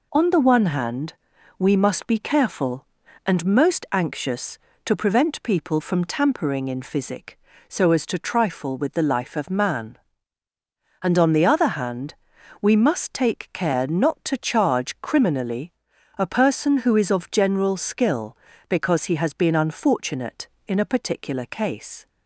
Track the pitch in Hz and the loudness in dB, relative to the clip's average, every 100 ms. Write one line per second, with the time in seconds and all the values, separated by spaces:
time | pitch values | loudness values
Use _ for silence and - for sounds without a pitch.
0 | _ 294 349 339 254 240 196 143 120 123 | _ 2 4 4 4 4 2 0 -2 -4
1 | 156 _ _ _ _ _ 190 196 202 190 | -6 _ _ _ _ _ 2 4 2 0
2 | - 226 - 294 233 - 131 127 _ _ | -2 -4 0 0 0 -2 -4 -4 _ _
3 | _ - - 185 170 208 349 330 - 190 | _ -8 -2 0 2 4 4 0 -4 -2
4 | 160 - - 120 - - _ _ - 208 | -2 -4 -6 -6 -10 -16 _ _ -4 0
5 | 208 214 320 - - 180 - 156 - 180 | 2 2 0 -2 -2 -2 0 -4 0 -2
6 | 175 - 285 254 147 135 135 131 127 147 | -2 0 0 0 -2 -2 -4 -6 -4 -6
7 | - 127 - - _ - _ - 180 165 | -6 -12 -14 -20 _ -20 _ 0 2 2
8 | - 175 - 233 214 - 139 131 139 - | 0 -6 -2 0 0 -2 -8 -4 -4 0
9 | 151 123 127 151 147 190 202 131 110 117 | 0 0 -2 -8 -4 -2 0 -2 -8 -16
10 | _ _ _ _ _ _ _ _ _ _ | _ _ _ _ _ _ _ _ _ _
11 | 180 180 165 156 180 311 240 147 123 120 | 0 4 4 4 4 4 0 0 -6 -6
12 | 143 - _ _ - - 202 214 247 359 | -10 -12 _ _ -20 -2 2 4 4 0
13 | - - 247 - - - 170 127 135 170 | -6 -2 -2 -2 -12 -4 0 0 0 2
14 | 220 - - 269 - 233 185 127 127 - | 0 0 -6 -6 -2 0 2 0 -2 -10
15 | - 302 214 139 120 117 165 _ _ _ | -2 2 2 0 -2 -6 -8 _ _ _
16 | _ - 190 - 262 262 294 277 247 214 | _ -6 -2 2 2 2 0 2 2 2
17 | 196 190 - - 196 196 196 185 - - | 2 -2 0 0 2 2 0 -2 -8 -2
18 | 240 123 107 _ _ - _ 170 - 170 | 0 0 -6 _ _ -20 _ -2 2 0
19 | - 156 160 - 170 165 156 - 294 - | 0 -2 -2 0 2 2 0 0 0 0
20 | - 135 120 - - _ - 190 208 254 | -2 -6 -8 -10 -20 _ -4 -2 0 -4
21 | - - - 131 120 - 214 107 - - | -4 -8 -4 -6 -6 -6 -6 -6 -14 -20
22 | _ _ | _ _